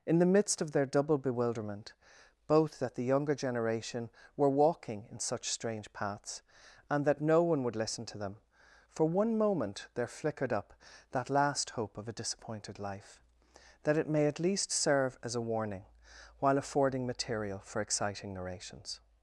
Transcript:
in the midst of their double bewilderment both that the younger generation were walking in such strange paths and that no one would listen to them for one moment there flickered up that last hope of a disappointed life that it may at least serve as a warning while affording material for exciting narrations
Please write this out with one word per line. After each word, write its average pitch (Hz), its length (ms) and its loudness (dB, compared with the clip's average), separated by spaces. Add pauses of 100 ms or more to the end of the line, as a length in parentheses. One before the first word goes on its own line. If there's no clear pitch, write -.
in 160 100 4
the 180 140 6
midst 202 300 4
of 160 100 -4
their 139 160 2
double 143 320 2
bewilderment 117 720 -4 (540)
both 156 320 4
that 127 160 -4
the 131 80 -4
younger 139 320 2
generation 117 720 -2 (260)
were 143 140 4
walking 139 640 2
in 117 80 -12
such - 320 -4
strange 110 420 -6
paths - 480 -6 (480)
and 147 160 0
that 143 160 2
no 160 220 6
one 160 200 2
would 120 120 -2
listen 110 320 -4
to - 100 -12
them 101 200 -6 (500)
for - 180 0
one 208 320 2
moment 175 580 -2
there 120 120 -2
flickered 139 460 -4
up 101 200 -2 (380)
that 123 180 -4
last 139 420 0
hope - 260 -6
of 107 100 -10
a 117 60 -8
disappointed 107 680 -10
life 101 420 -8 (600)
that 151 140 2
it 156 120 0
may 151 160 4
at 147 140 0
least 185 320 0
serve 139 500 2
as 120 140 -6
a 120 60 0
warning 110 440 -2 (540)
while 139 180 4
affording 135 480 0
material 107 540 -4
for - 220 -6
exciting 104 520 -4
narrations - 680 -10 (220)